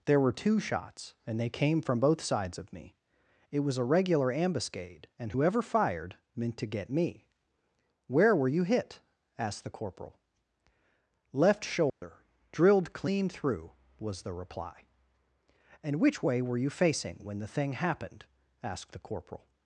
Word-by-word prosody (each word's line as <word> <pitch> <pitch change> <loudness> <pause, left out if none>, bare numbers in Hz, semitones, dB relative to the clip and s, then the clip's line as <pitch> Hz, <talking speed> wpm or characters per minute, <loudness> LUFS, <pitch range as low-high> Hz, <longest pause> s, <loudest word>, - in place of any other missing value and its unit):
"There 145 -1 +6
were 130 -2 +4
two 210 - +2
shots, 195 - -6
and 115 -1 -4
they 115 0 -1
came 150 +5 +2
from 130 -5 0
both 155 +5 +4
sides 90 -3 -2
of - - -13
me. - - -16 0.6
It 145 - 0
was 140 -2 0
a 125 - +1
regular 155 -2 +3
ambuscade, 150 - -3
and 120 -2 -8
whoever 175 - +3
fired 205 - 0 0.2
meant 115 -1 -4
to 125 - -4
get 105 -1 -6
me." 165 +5 -2 0.8
"Where 195 - +6
were 135 -7 +3
you 170 +7 +2
hit?" 245 +8 0 0.4
asked - - -5
the - - -10
corporal. - - -11 1.1
"Left - - +4
shoulder! - - -2 0.3
Drilled 185 +2 +6
clean 195 -1 -1
through," 115 - -4 0.3
was 105 -4 -7
the 95 - -8
reply. 90 -1 -11 1.0
"And 145 -1 -2
which 295 - +3
way 125 0 +2
were 125 -1 -2
you 140 +3 0
facing 145 - 0
when 100 0 -8
the 105 0 -9
thing 140 -2 -1
happened?" 125 - -4 0.4
asked - - -8
the - - -16
corporal. - - -11
140 Hz, 160 wpm, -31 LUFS, 115-170 Hz, 1.1 s, There